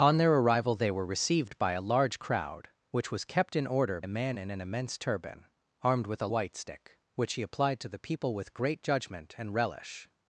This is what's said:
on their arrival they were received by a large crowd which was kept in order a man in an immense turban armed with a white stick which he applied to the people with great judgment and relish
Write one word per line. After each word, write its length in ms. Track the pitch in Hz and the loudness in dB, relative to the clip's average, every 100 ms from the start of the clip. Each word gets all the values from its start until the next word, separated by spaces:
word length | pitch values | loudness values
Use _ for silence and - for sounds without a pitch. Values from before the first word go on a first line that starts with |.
on 160 | 143 160 | 6 6
their 160 | 165 | 6
arrival 400 | 147 117 117 120 | 6 6 4 2
they 160 | 107 110 | 2 2
were 160 | 95 | 2
received 540 | 92 95 - 170 123 - | -2 -2 2 2 0 0
by 140 | 98 | 0
a 60 | 90 | 0
large 380 | 98 120 135 - | 2 2 2 -2
crowd 520 | - 113 73 80 - _ _ | -2 -2 -2 -10 -16 _ _
which 220 | 123 - | -4 -2
was 120 | 104 | -6
kept 320 | - 180 - | 0 0 0
in 120 | 160 131 | -2 0
order 340 | 131 120 90 | 0 2 -2
a 60 | 95 | -4
man 300 | 104 131 113 | -2 -2 -4
in 120 | 95 | -6
an 120 | 98 | -6
immense 360 | 92 113 127 - | -4 -4 -4 -4
turban 460 | - 101 85 - - _ _ _ | -2 -2 -4 -14 -20 _ _ _
armed 260 | 123 127 104 | 0 2 0
with 140 | 107 | -2
a 60 | 101 | 0
white 280 | 113 95 - | 0 -2 -6
stick 420 | - 73 - _ _ | -12 -14 -18 _ _
which 200 | - 117 | -4 -4
he 80 | - | -2
applied 360 | 107 - 139 131 | -6 0 0 0
to 100 | 113 | -8
the 120 | 101 | -12
people 340 | - 160 135 | -6 -2 -2
with 180 | 101 95 | -2 -6
great 300 | - 131 156 | -2 -2 -2
judgment 540 | - 139 - 87 78 - | 0 -2 -2 -12 -12 -10
and 160 | 110 | -4
relish 540 | 104 117 76 - - - _ | 0 0 -4 -14 -16 -18 _